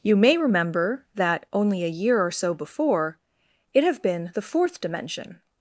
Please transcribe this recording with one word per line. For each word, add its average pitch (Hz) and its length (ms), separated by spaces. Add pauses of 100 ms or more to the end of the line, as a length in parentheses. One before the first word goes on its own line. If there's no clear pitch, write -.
You 208 140
may 240 220
remember 185 760
that, 175 380
only 202 300
a 170 60
year 196 360
or 175 60
so 175 240
before, 156 640 (560)
it 277 80
have 330 180
been 175 320
the 208 80
fourth 339 380
dimension. - 640 (200)